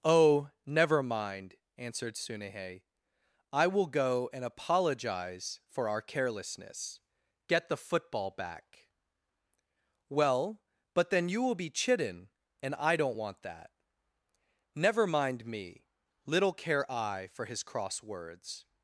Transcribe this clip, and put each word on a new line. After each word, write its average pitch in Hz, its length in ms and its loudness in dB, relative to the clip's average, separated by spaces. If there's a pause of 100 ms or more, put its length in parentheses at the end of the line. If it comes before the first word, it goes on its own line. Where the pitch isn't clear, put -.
"Oh, 151 460 8 (160)
never 151 380 4
mind," 101 520 -6 (220)
answered 117 380 -8
Tsunéhei; 98 680 -10 (680)
"I 151 140 4
will 190 180 2
go 127 480 0
and 131 100 -8
apologize 117 1200 -2
for 120 200 -4
our 107 140 -2
carelessness, - 1000 -6 (460)
get 170 220 2
the 156 80 0
football 104 540 -2
back." - 580 -12 (1200)
"Well, 143 520 2 (320)
but 175 160 4
then 175 200 2
you 208 120 0
will 254 140 2
be 175 140 -6
chidden, 107 600 0 (340)
and 139 120 -4
I 156 200 2
don't 135 220 0
want 107 260 -8
that." 82 300 -12 (1000)
"Never 208 320 4
mind 135 400 0
me. 104 420 -10 (380)
Little 180 280 2
care 143 360 -2
I 101 380 -4
for 113 180 -8
his 107 180 -8
cross - 380 -6
words." 90 640 -12 (180)